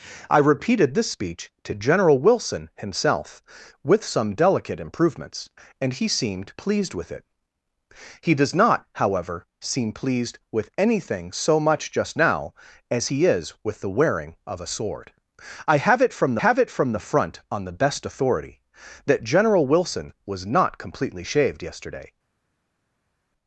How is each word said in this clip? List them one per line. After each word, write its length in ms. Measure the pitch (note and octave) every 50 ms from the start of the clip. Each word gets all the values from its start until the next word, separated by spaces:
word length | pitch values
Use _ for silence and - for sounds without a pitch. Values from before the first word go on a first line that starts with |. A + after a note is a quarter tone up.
| - - - - - -
I 80 | D3 D3+
repeated 560 | C#3+ D3 D3 C3+ - - B3 A3 F3+ C3 C3
this 160 | G#3 A3 -
speech 420 | - _ - F2 E2+ - - - _ _ _
to 100 | - A#2
General 440 | G#2 G2+ C3 D#3+ G3+ G3 D#3+ C#3+ B2+
Wilson 520 | C#3 G#3 B3 A3+ - - - E2 D#2+ - _
himself, 680 | - - G2+ F#2 - - D3+ A#2+ D2+ D2 - - - _ _ - - - - _ _
with 220 | _ B2+ F#3+ G#3+ -
some 280 | - - C#3 A2+ G#2+
delicate 460 | G2+ G#2 D#3+ G3 F3 A#2 - - F#2+ E2
improvements, 720 | E2 D#2 - - E3 E3 - - - - - - - - _ - - - _ _
and 120 | C3+ C3
he 140 | C3 - A3
seemed 480 | G#3 - - C3+ G#2+ F#2+ F#2 F#2+ - -
pleased 400 | - - F#3+ G#3+ G#3 F#3+ - -
with 160 | F2+ - -
it. 140 | D#2 B1 _ _ _ _ _ _ _ _ _ _ _ _ _ _ _ - - - - _
He 120 | - F3
does 220 | D#3 C3+ C#3+ B2 -
not, 320 | E3+ A3 A#3 C#3+ - _ _
however, 520 | _ - B2+ G#2 G2 F2+ E2+ F2+ F2 E2+ _ _ _ _
seem 300 | - - - C3+ A#2 G#2+
pleased 480 | G#2 - - C3+ B2+ B2 A#2+ A2+ - - _ _
with 180 | - A2 G#2 - _ -
anything 540 | F#3+ A#3 A#3 F#3+ - - G#2+ F2+ F2 F2
so 260 | - - - - D#3 D#3
much 320 | D3+ D#3 D#3 D3+ - -
just 240 | - A#2+ A2 - -
now 400 | D3 D#3+ D3+ G2 D2+ C#2+ D2 _ _ - - - _ _ _
as 200 | B2 A#2+ - -
he 160 | C#3+ C3+ E3+
is 300 | F3+ A#2+ F2+ D#2 - - _ _
with 160 | G#2+ G2+ -
the 100 | - G2+
wearing 460 | F#2 A2+ D#3 D#3 G#2 E2 D2 D2+ E2 _ _
of 140 | - G2+ F2
a 60 | F2
sword. 440 | - - - A#2 G2+ D2+ B1 - - _ _ _ _ _ _ - - - - -
I 120 | - D#3 C#3+
have 220 | - D4+ C#4 A#3+
it 120 | C4+ A3+
from 240 | - - E3+ C#3 A#2+
have 220 | G#2+ - G#3 B3
it 120 | C4 A#3+ -
from 240 | - - D3+ B2+ A2
the 100 | G#2 -
front 380 | - - D3 G#2+ E2+ - - _ _
on 140 | A#2 G#2 F#2+
the 80 | F#2 F2
best 320 | - C3 C#3+ - - -
authority 560 | G2+ - - C3+ C3 G#2+ D#2+ C#2+ C2+ - _ _ _ _ - - - - - _
that 160 | - C3 - A2
General 440 | A2 C3 F#3 G#3+ A3+ G#3 F3+ D3
Wilson 460 | B2+ D3 F3 F3+ - - - D2+ C#2+ - _ _
was 200 | - G2 F2+ F#2
not 320 | G2+ B2+ F#3 E3 - -
completely 480 | _ - - - - C#3 G2+ - F2+ F2
shaved 380 | - - D3 C#3 G#2 D#2 - E2+
yesterday. 500 | D#2+ - - - E2 C#2+ C#2 - - _ _ _ _ _ _ _ _ _ _ _ _ _ _ _ _ _ _ _ _ _ _ _ _ _ _ _